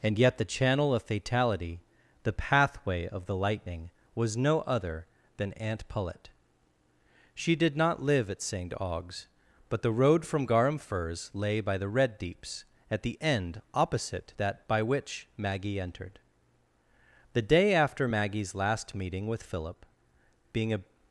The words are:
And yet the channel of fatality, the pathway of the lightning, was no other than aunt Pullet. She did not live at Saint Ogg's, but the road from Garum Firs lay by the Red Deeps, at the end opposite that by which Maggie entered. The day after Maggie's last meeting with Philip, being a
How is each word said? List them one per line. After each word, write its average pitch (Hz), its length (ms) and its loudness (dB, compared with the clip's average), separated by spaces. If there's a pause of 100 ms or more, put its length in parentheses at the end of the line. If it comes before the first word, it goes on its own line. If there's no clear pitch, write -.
And 107 140 2
yet 127 200 6
the 107 80 0
channel 135 480 2
of 113 100 0
fatality, 98 760 0 (420)
the 110 100 0
pathway 98 720 2
of 90 180 -8
the 101 100 -2
lightning, 92 540 -2 (260)
was 113 220 0
no 147 240 4
other 87 440 -4 (320)
than 101 160 -4
aunt 110 340 -6
Pullet. - 420 -6 (1040)
She - 220 0
did 156 220 2
not 160 260 2
live 135 260 2
at 98 120 -6
Saint 90 400 -6
Ogg's, 87 460 -6 (420)
but 117 140 -2
the 120 80 2
road 139 340 6
from 143 200 -2
Garum 123 340 4
Firs 85 540 -6
lay 104 280 0
by 98 160 0
the 98 100 -2
Red 113 300 0
Deeps, - 480 -10 (240)
at - 140 -2
the 120 180 -4
end 107 400 -2 (120)
opposite 131 640 -2
that 101 280 -4
by 110 140 2
which 131 460 -4 (100)
Maggie 98 440 -4
entered. 90 380 -10 (1160)
The 120 80 2
day 180 320 6
after 143 340 2
Maggie's 104 480 -2
last 101 400 -2
meeting 95 320 -4
with 113 160 -4
Philip, 82 420 -8 (680)
being 110 200 0
a 101 80 -2 (300)